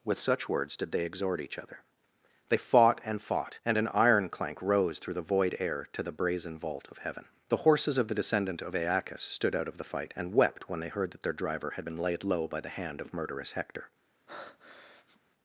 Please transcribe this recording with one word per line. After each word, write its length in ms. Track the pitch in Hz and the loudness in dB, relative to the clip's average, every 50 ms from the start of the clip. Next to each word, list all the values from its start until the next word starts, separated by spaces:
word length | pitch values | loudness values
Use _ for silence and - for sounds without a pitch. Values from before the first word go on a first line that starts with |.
| _ | _
With 140 | 110 101 | 0 0
such 320 | - - - 127 - - - | 2 4 2 2 2 0 -2
words 280 | 92 71 71 71 - | 0 0 0 -2 -4
did 140 | - 92 82 | -6 -4 -2
they 140 | 95 90 85 | 0 -2 -2
exhort 360 | 82 82 90 98 92 90 80 | -2 -2 -2 -2 0 0 -2
each 180 | 71 67 - - | -4 -8 -8 -12
other. 240 | 73 - - - _ _ _ _ _ _ _ _ _ _ _ _ _ _ | -10 -12 -16 -20 _ _ _ _ _ _ _ _ _ _ _ _ _ _
They 80 | 117 | 0
fought 420 | 110 - - - 123 117 117 117 - - | 0 2 6 8 10 10 8 6 4 -4
and 160 | 113 107 104 | -4 -4 -4
fought, 380 | - - 101 78 71 - - - _ | -2 -2 -2 -2 -2 -4 -10 -6 _
and 140 | 117 113 | 0 0
an 100 | 107 110 - | 2 0 2
iron 400 | - 104 113 120 113 104 95 87 | 2 6 6 6 6 6 4 0
clank 320 | - - 90 73 73 - | -4 -4 -6 -6 -4 -4
rose 360 | 92 95 101 101 95 85 78 | 2 4 4 4 4 2 0
through 160 | - - - 92 | -4 -8 -4 -4
the 80 | 87 | -4
void 340 | 82 - 101 95 95 90 - - | 0 2 2 4 4 2 0 -2
air 280 | 92 85 76 71 73 - - | -2 -2 -2 -4 -8 -8 -8
to 100 | - 87 | -6 -6
the 80 | 80 | -6
brazen 460 | 78 85 92 87 90 90 85 85 80 | -4 -2 0 0 0 0 -4 -6 -8
vault 300 | 78 85 80 73 67 - - | -6 -6 -6 -6 -6 -10 -14
of 100 | - - | -18 -10
heaven. 260 | - 82 73 - - - _ _ _ _ | -10 -8 -8 -8 -14 -16 _ _ _ _
The 140 | 120 - - | -2 4 6
horses 340 | 160 151 143 - 151 135 | 4 6 6 2 2 2
of 100 | 131 113 | 0 0
the 80 | 107 90 | 0 0
descendant 460 | 107 98 - - 104 101 95 87 82 | 0 2 2 2 2 2 0 -2 -4
of 120 | 80 87 90 | -6 -2 -2
Aeacus 480 | 90 82 85 90 95 - - - - | 0 2 2 2 0 0 -4 -10 -10
stood 340 | - - - - - 98 95 | -8 -8 -4 0 0 0 0
out 120 | 85 80 | 0 -2
of 100 | 76 - | -4 -6
the 60 | 85 78 | -8 -8
fight 300 | - - 71 73 - - | -6 -4 -6 -6 -6 -6
and 180 | - 87 87 101 | -6 -6 2 4
wept 360 | 123 123 82 - - - - | 4 4 4 2 -6 -10 -8
when 100 | 90 82 | -6 -6
they 100 | 82 85 | -6 -6
heard 220 | - 101 95 87 | -2 -4 -4 -4
that 120 | - - - | -4 -4 -4
their 100 | 87 78 | -4 -2
driver 380 | 80 92 78 78 78 73 73 | -2 -2 -4 -2 -4 -4 -6
had 140 | - - 82 | -6 -6 -8
been 140 | 82 80 | -6 -4
laid 260 | 82 85 90 87 85 - | -2 0 0 0 0 0
low 240 | 98 92 85 80 | 0 0 0 0
by 140 | 78 76 78 | -2 -4 -6
the 80 | 78 78 | -6 -6
hand 320 | - - 92 80 73 73 | -6 -6 -6 -6 -6 -8
of 120 | 73 - - | -8 -6 -4
murderous 400 | 85 80 73 69 69 69 - - | -6 -4 -4 -6 -8 -8 -6 -6
Hector. 360 | - 82 - _ - - - _ _ _ _ _ _ _ - - - - - - _ - - - - - - - - _ _ - _ _ _ _ _ | -6 -6 -6 _ -14 -14 -14 _ _ _ _ _ _ _ -16 -14 -14 -14 -16 -18 _ -20 -20 -20 -20 -20 -20 -20 -20 _ _ -20 _ _ _ _ _